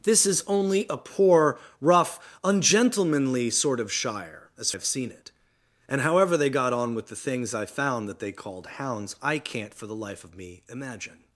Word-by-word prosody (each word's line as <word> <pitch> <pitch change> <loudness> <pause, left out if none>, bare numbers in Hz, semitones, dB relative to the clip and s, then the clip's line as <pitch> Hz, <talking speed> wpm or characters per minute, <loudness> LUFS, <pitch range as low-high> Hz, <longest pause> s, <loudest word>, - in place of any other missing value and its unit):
'This 220 0 +6
is 185 -4 +2
only 200 0 +1
a - - -4
poor, 165 -8 +4 0.2
rough, 170 +2 +4 0.2
ungentlemanly 185 - +3
sort 120 +3 +2
of 110 -4 -5
shire, - - -5
as - - 0
have - - -9
seen 130 -4 -2
it; - - -21 0.6
and 140 +1 -2
however 175 +3 +3
they 145 -2 +2
got 130 -3 0
on 120 -1 -2
with 110 - -8
the 110 - -15
things 125 +1 -5
I 105 -2 -4
found 125 -3 -3
that 100 - -12
they 100 - -7
called 95 -3 -14
hounds 115 -7 -8
I 145 +2 0
can't 105 -7 -9
for 110 - -14
the 110 +1 -11
life 100 -3 -11
of 90 -1 -24
me 90 -1 -18
imagine. 125 -4 -12
130 Hz, 190 wpm, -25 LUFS, 110-170 Hz, 0.6 s, This